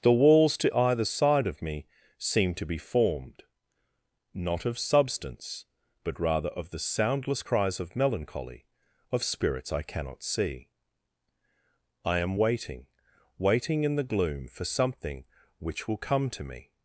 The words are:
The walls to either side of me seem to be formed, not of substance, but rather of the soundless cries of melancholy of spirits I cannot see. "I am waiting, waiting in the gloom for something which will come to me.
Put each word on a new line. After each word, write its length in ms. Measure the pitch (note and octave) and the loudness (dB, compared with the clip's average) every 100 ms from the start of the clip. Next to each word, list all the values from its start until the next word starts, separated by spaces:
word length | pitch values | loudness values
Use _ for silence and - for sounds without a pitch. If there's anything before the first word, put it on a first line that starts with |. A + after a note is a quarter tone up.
The 100 | B2 | 6
walls 460 | A#2+ C#3+ D#3 D#3 - | 8 8 8 6 4
to 180 | C3 | 2
either 300 | A#2+ B2 A#2+ | 4 2 2
side 400 | A2 - D3 D3 | 0 2 2 4
of 160 | G#2 - | 0 -4
me 240 | D#2+ D2+ - _ _ _ | -4 -6 -8 _ _ _
seem 380 | - A2+ F#2 | 0 2 2
to 100 | E2+ | 0
be 120 | D#2+ E2 | -4 -6
formed, 680 | - B2 A2 D2 B1+ - _ _ _ _ _ _ _ _ _ | 0 2 2 2 -8 -18 _ _ _ _ _ _ _ _ _
not 320 | - F2 E2+ | -6 -2 -2
of 140 | A#2+ A#2+ | -2 -4
substance, 880 | - D3 C3+ - C2+ A#1+ - - - _ _ _ | 2 2 2 -4 -8 -12 -14 -14 -16 _ _ _
but 160 | E2 D2+ | -8 -2
rather 300 | E2 D#2+ D#2 | 0 0 -2
of 220 | - D#2+ | -6 -8
the 80 | D#2+ | -6
soundless 640 | - - A2 C#3 C3 C#3 | -4 0 0 0 -2 -4
cries 400 | - A2+ G2 F2+ | 0 0 0 -2
of 160 | F2 A#2+ | -6 -2
melancholy 680 | C3+ G2+ D2 D2+ B1 B1 _ _ _ _ _ | 0 -2 -6 -10 -10 -14 _ _ _ _ _
of 120 | B2 | -2
spirits 500 | - - E2+ C2 - | -2 0 0 -2 -4
I 100 | D2+ | -6
cannot 400 | - E2 C2+ C2 | -4 -6 -8 -8
see. 460 | - - F#2 B1+ - _ _ _ _ _ _ _ _ _ _ _ _ _ | -6 -2 -2 -4 -16 _ _ _ _ _ _ _ _ _ _ _ _ _
"I 140 | F2+ F2 | -2 0
am 200 | F2 G2 | 0 2
waiting, 520 | A2 A#2+ - B1+ - _ _ _ _ - | 2 0 -6 -12 -14 _ _ _ _ -2
waiting 460 | F#2+ A#2 - D#3 | 2 2 0 0
in 120 | D3 C#3+ | 0 -2
the 80 | |
gloom 440 | C3 G#2 E2+ C#2+ B1+ | 0 0 0 -2 -10
for 160 | - | -8
something 600 | - - C3 - D#2 C2+ - _ _ _ | -4 0 0 -2 -8 -8 -14 _ _ _
which 300 | E2 D2+ - | -8 -6 -6
will 80 | G#2+ | -6
come 300 | - C#3 C3+ | -2 0 0
to 140 | - | -6
me. 280 | C#2 B1 - _ | -10 -12 -16 _